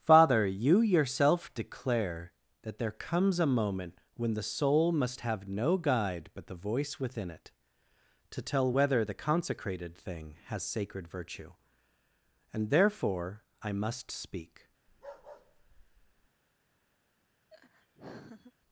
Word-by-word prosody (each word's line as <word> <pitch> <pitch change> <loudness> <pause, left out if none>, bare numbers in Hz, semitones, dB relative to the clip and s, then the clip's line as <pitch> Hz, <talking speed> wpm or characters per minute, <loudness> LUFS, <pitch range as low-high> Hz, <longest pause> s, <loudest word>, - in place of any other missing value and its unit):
Father, 160 -10 +8
you 125 - +4
yourself 165 - +3
declare 105 -8 -3 0.3
that 110 - -9
there 115 -2 -1
comes 175 - 0
a 170 - +4
moment 100 - -1
when 115 -2 -2
the 105 -1 -4
soul 155 +4 +3
must 125 -5 -1
have 110 -4 -4
no 120 - +1
guide 110 - 0
but - - -14
the 95 - -10
voice 135 - -3
within 115 -8 -4
it, 80 - -16 0.8
to - - -7
tell 130 -2 +1
whether 135 -2 +3
the 105 -1 -3
consecrated 95 - -3
thing 80 -4 -11
has - - -5
sacred 95 -4 -4
virtue. 90 -1 -10 1.0
And 110 -1 -3
therefore 105 - +2 0.2
I 105 - -4
must 110 +6 -4
speak." - - -10
115 Hz, 110 wpm, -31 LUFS, 95-145 Hz, 1.0 s, Father